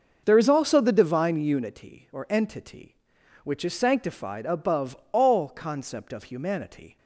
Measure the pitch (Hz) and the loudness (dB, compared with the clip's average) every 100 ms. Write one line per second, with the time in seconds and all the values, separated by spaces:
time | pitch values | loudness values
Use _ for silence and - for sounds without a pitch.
0 | _ _ - 220 233 294 294 294 226 202 | _ _ 4 4 6 2 4 4 4 4
1 | 165 165 165 160 147 139 110 - - - | 4 2 0 -2 -2 -2 -4 -12 -20 -20
2 | _ 135 - 214 214 220 - - - _ | _ -16 -4 -4 -4 -8 -16 -20 -20 _
3 | _ _ _ _ 147 143 175 - 247 269 | _ _ _ _ -8 -6 -6 -2 0 0
4 | 165 - 98 104 120 170 185 156 131 - | -2 -8 -10 -8 -6 -4 -2 -2 -4 -12
5 | _ 220 262 220 147 - 160 147 - 117 | _ 2 4 2 -2 -10 -10 -10 -10 -14
6 | - 110 - 123 170 196 107 - 80 _ | -12 -14 -12 -10 -8 -8 -10 -18 -20 _